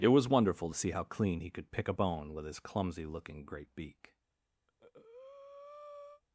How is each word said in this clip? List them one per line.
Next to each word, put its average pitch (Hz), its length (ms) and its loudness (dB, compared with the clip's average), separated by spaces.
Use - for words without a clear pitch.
It 101 60 6
was 127 200 8
wonderful 101 440 4
to 80 40 -8
see 90 180 -2
how 87 120 -4
clean 90 380 0
he 87 80 -8
could - 240 -12
pick - 160 -4
a 95 60 0
bone 82 420 0
with 76 120 -8
his 73 140 -10
clumsy 85 460 -4
looking 78 400 -12
great 73 320 -14
beak. - 380 -14